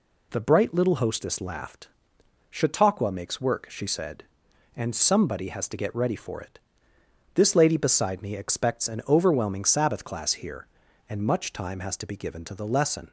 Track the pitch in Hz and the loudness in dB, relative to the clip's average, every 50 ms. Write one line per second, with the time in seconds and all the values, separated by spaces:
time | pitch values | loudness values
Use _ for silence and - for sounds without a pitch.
0 | _ _ _ _ _ _ - 120 107 - 147 185 226 - - 175 180 185 170 - | _ _ _ _ _ _ -6 -4 4 6 6 6 6 2 2 2 2 2 2 2
1 | 123 113 107 - - 90 - - 95 90 87 73 64 - - _ - _ _ _ | 0 0 0 -2 -6 -6 -6 -6 -6 -8 -8 -8 -10 -12 -14 _ -20 _ _ _
2 | _ _ _ _ _ _ _ _ _ _ - - - 147 - - 208 208 202 - | _ _ _ _ _ _ _ _ _ _ -2 0 0 0 4 4 4 4 4 2
3 | 123 101 92 90 87 - - - 127 131 113 - - - - - 101 95 - - | -2 -2 -2 -4 -8 -8 -8 -4 -2 -2 -2 -2 -4 -16 -10 -8 -6 -6 -4 -6
4 | 80 78 76 - - _ _ _ _ _ _ _ _ _ _ - 117 120 117 - | -6 -8 -10 -14 -18 _ _ _ _ _ _ _ _ _ _ -6 -4 -4 0 0
5 | - - 185 220 214 127 104 92 95 95 - 101 98 - - 101 101 95 - 117 | 2 4 6 4 4 2 0 -4 -6 -8 -6 -8 -8 -8 -6 -6 -6 -4 -2 -2
6 | 123 120 104 - - - 82 - - - _ - _ _ _ _ _ _ _ _ | -2 -2 -2 -6 -8 -10 -10 -10 -12 -14 _ -20 _ _ _ _ _ _ _ _
7 | _ _ _ _ _ _ _ - 202 - - 165 160 165 160 147 147 135 - - | _ _ _ _ _ _ _ 4 4 6 8 8 8 8 6 2 2 2 2 2
8 | 110 95 95 92 104 101 104 98 98 - - - - 120 - _ - - 113 110 | 0 0 -2 -6 -6 -8 -8 -8 -6 -6 -4 0 0 0 0 _ -8 -6 -6 -6
9 | - - 143 165 180 190 156 127 110 101 95 98 98 - - 147 151 151 131 - | 2 4 4 4 6 4 4 4 0 0 -2 -2 -2 0 2 2 2 0 0 -2
10 | - - - 80 78 - - - - 80 71 64 - _ _ _ _ _ _ _ | -6 -10 -10 -6 -4 -4 -4 -4 -6 -12 -12 -12 -16 _ _ _ _ _ _ _
11 | _ _ 110 104 101 113 160 185 - - - - 98 87 95 92 90 98 - - | _ _ -6 -4 0 0 -2 -2 -4 -10 -8 -8 -8 -6 -6 -6 -6 -8 -8 -8
12 | - 92 104 98 - 80 - 82 82 - 98 98 104 107 120 139 147 - - - | -8 -10 -8 -8 -8 -8 -8 -8 -12 -12 -10 -8 -4 -2 0 0 0 0 -4 -8
13 | - - | -10 -14